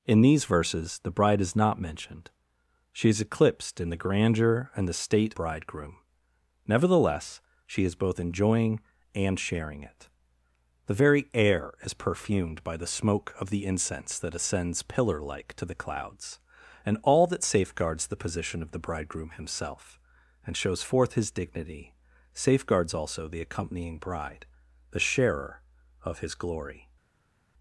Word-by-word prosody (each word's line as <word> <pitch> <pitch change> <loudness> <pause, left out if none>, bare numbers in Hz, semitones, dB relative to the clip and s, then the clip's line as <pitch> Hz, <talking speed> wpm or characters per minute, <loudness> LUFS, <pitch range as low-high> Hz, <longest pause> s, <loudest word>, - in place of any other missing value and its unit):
In 110 -3 +7
these 140 +3 +8
verses 85 -1 0
the 95 - -4
bride 105 +2 +4
is 90 -2 -2
not 110 0 +3
mentioned; 85 -6 -10 0.6
she - - +2
is 110 -1 +4
eclipsed 105 - +2
in 85 -2 -3
the 85 -1 -7
grandeur 115 +5 +3
and 100 -4 -1
the 85 - -3
state 110 +5 +1
Bridegroom; 80 -3 -8 0.7
nevertheless, 170 - +3 0.2
she 95 - -1
is 90 -1 -1
both 90 0 -2
enjoying 110 +6 +2 0.3
and 95 -2 0
sharing 75 -4 -5
it. 65 - -24 0.8
The 100 - -2
very 145 0 +6
air 105 -4 +3
is - - -6
perfumed 90 -7 -3
by 80 0 -5
the 85 +1 -6
smoke 105 -2 0
of 100 +1 -7
the 100 -1 -2
incense 95 -2 -2
that 85 -1 -7
ascends 85 0 -1
pillar 75 - -1
like 70 -1 -11
to - - -7
the - - -10
clouds; - - -9 0.4
and 105 +1 0
all 160 +6 +8
that 180 - -1
safeguards 80 -4 0
the - - -8
position 85 0 -4
of 80 - -11
the 90 -3 -9
Bridegroom 80 0 -7
Himself, 65 -6 -9 0.4
and - - -7
shows - - 0
forth 130 -1 +3
His 110 -3 0
dignity, 80 -7 -9 0.4
safeguards 130 - +2
also 80 0 -5
the 85 +1 -9
accompanying 85 0 -7
bride, - - -9 0.4
the - - -5
sharer 70 -4 +1 0.4
of - - -7
His - - -7
glory. 80 -7 -8
90 Hz, 150 wpm, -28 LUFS, 80-110 Hz, 0.8 s, these